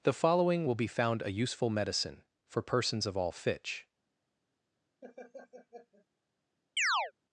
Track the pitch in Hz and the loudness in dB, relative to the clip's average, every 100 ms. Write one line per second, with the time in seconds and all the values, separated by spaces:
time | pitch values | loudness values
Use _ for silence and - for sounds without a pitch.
0 | - - 165 175 175 175 156 117 113 - | 2 4 4 6 4 2 2 0 0 2
1 | 117 113 104 98 123 - 120 107 98 - | 2 2 -2 0 -2 0 0 0 0 -2
2 | - 73 _ _ _ - - 123 - 113 | -4 -10 _ _ _ -6 0 0 0 -2
3 | 104 95 87 - - 80 - - - _ | -2 -2 -4 -2 -2 -2 -6 -10 -12 _
4 | _ _ _ _ _ _ _ _ _ _ | _ _ _ _ _ _ _ _ _ _
5 | 247 254 247 269 247 247 _ 240 233 208 | -20 -20 -20 -20 -20 -20 _ -20 -20 _
6 | _ _ _ _ _ _ _ - - 831 | _ _ _ _ _ _ _ -4 0 0
7 | 254 _ _ | -4 _ _